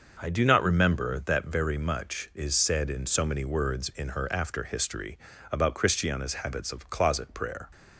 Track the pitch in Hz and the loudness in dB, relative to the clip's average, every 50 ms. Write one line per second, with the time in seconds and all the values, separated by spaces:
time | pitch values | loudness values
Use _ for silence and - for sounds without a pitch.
0 | - - - - - 85 85 107 120 131 131 98 - 90 87 87 90 90 85 71 | -20 -20 -14 -8 -4 -2 2 4 6 6 6 6 6 6 6 6 6 6 4 2
1 | 62 62 65 67 67 - 80 71 - 78 80 82 78 78 73 73 76 82 80 - | 0 -2 -2 -4 0 0 0 0 0 0 -2 0 0 0 0 0 0 -2 -2 -2
2 | - - - - - - _ - 73 71 69 - - - 82 76 71 67 67 64 | -4 -8 -10 -10 -10 -12 _ -6 -4 0 2 2 2 2 2 0 0 -2 -2 -4
3 | 65 - - - 80 78 76 69 65 65 76 78 71 67 65 65 64 - - - | -2 0 0 0 2 0 0 -2 -2 -2 0 0 0 0 -2 -4 -6 -8 -6 -6
4 | 71 65 65 69 67 - - 90 82 - - - 55 - - - - - - - | -6 -4 -4 -4 -4 -2 -2 -2 -4 -4 -4 -8 -6 -6 -4 -4 -4 -4 -4 -8
5 | 50 50 - _ - - - - - - - 73 80 76 71 - - 98 - - | -8 -10 -12 _ -20 -20 -20 -20 -8 -6 0 2 2 0 2 2 0 2 2 2
6 | - 80 69 65 67 65 - - - 69 67 62 - - - 67 - - - - | 0 -2 -2 -2 -4 -6 -6 -6 -6 -6 -6 -6 -8 -8 -10 -10 -10 -12 0 2
7 | 90 80 71 - 64 - - - - 57 - - - - - - - - - | 2 2 2 0 -4 -10 -8 -8 -8 -6 -6 -10 -12 -16 -18 -20 -20 -20 -20